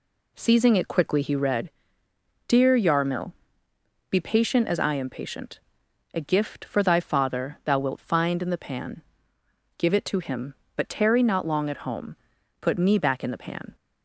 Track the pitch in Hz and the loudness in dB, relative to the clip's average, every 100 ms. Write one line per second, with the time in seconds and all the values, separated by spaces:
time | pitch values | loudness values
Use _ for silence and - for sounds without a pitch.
0 | _ _ _ - - 233 240 208 - - | _ _ _ -6 2 4 4 2 2 0
1 | 165 147 143 143 139 123 98 _ _ _ | 2 0 0 -2 0 -2 -4 _ _ _
2 | _ _ _ _ - 240 254 254 185 143 | _ _ _ _ 2 4 6 4 4 2
3 | 139 120 85 - _ _ _ _ _ _ | 0 -4 -6 -12 _ _ _ _ _ _
4 | _ 185 - 226 233 247 220 170 147 143 | _ -4 2 0 2 0 0 -2 -2 -2
5 | 131 - 120 - - - _ _ _ _ | -6 -8 -10 -10 -12 -18 _ _ _ _
6 | _ - 147 185 214 - - 202 190 175 | _ -8 0 0 0 -10 -4 0 2 2
7 | - 143 135 127 131 - - 139 135 - | 2 0 0 -2 -6 -8 -2 0 0 -6
8 | - 165 170 175 180 175 - 127 - 165 | -2 0 0 -2 -2 -6 -6 -8 -8 -12
9 | _ _ _ _ _ _ _ - 170 196 | _ _ _ _ _ _ _ -2 0 0
10 | - 190 - 120 139 - _ - - - | 0 -4 -2 -6 -6 -12 _ -8 -6 0
11 | 214 247 240 190 160 151 147 143 139 107 | 2 4 4 2 0 -2 -2 -4 -6 -6
12 | - - _ _ _ _ - 165 185 208 | -8 -14 _ _ _ _ -2 0 2 2
13 | 143 131 123 120 - - - - _ _ | 0 -2 -6 -8 -10 -12 -14 -20 _ _